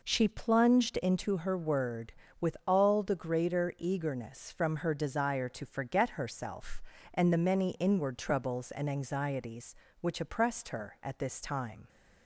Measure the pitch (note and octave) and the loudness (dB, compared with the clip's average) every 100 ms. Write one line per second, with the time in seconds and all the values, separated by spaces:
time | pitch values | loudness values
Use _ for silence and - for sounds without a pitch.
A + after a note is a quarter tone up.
0 | - - G#3+ - - A3+ A#3+ B3 A#3 - | -2 2 2 0 2 6 8 6 4 0
1 | F#3 F#3 - F#3+ F3 F#3 D#3 C#3 B2+ A#2 | 2 2 0 -2 0 -2 0 0 0 -4
2 | A#2 - - - E3+ - - F#3 G3+ G#3 | -8 -16 -20 -4 -4 -2 2 6 6 4
3 | G3 F#3 E3 E3 E3+ F3 F3 - E3+ F#3+ | 0 -2 0 0 2 2 0 -2 -4 -2
4 | D#3 B2+ A2 - - - D#3+ D#3 E3 D3 | -2 -4 -8 -12 -18 -2 0 0 -2 0
5 | D3 C#3+ C#3 C#3 B2+ - C#3 - B2+ F#3 | -2 0 0 0 -4 -6 -8 -6 0 0
6 | A#3+ - B2 - A2+ - - - - - | 0 -2 -6 -6 -10 -8 -6 -6 -6 -14
7 | - - F3 E3+ F3+ F#3+ F#3 - F#3 G3+ | -8 2 4 4 4 2 0 0 2 2
8 | C#3 B2+ - C#3 B2+ B2 B2 - C#3+ C#3 | 0 -4 -2 0 0 -4 -6 -4 -2 -2
9 | C3 C#3 C#3+ C3+ A#2 A2+ - - _ _ | -2 -2 -2 -4 -6 -12 -14 -20 _ _
10 | F3 - D#3 - A#3+ - - A#2 G#2 - | -4 -4 -6 0 0 0 -8 -8 -8 -10
11 | - - C3 - - C#3 A#2 - - _ | -10 -4 -6 -6 -6 -6 -6 -10 -20 _
12 | _ _ | _ _